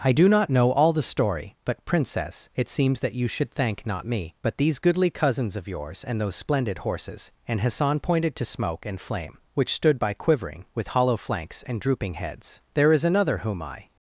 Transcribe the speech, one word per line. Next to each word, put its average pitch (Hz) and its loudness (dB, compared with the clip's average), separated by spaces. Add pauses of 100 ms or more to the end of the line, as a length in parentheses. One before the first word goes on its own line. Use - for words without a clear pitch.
"I 131 4
do 160 6
not 208 4
know 127 4
all 156 4
the 156 0
story, 95 -2
but, - -4
Princess, - -2
it 123 0
seems 135 2
that 110 -2
you 123 -2
should - -4
thank 117 -2
not 98 -4
me, 101 -4
but - -2
these 147 2
goodly 175 2
cousins 120 0
of 92 -6
yours 80 -8
and 117 -4
those 104 -2
splendid 127 -2
horses," - -6 (180)
and 110 -2
Hassan 139 0
pointed 165 0
to 123 -2
Smoke 87 -2
and 95 -6
Flame, - -8 (140)
which 135 0
stood 147 2
by 104 0
quivering, 95 0 (100)
with 113 -2
hollow 127 2
flanks - -6
and 117 -4
drooping 110 -2
heads. - -10 (100)
"There 151 6
is 147 2
another 170 2
whom 101 -4
I - -12 (140)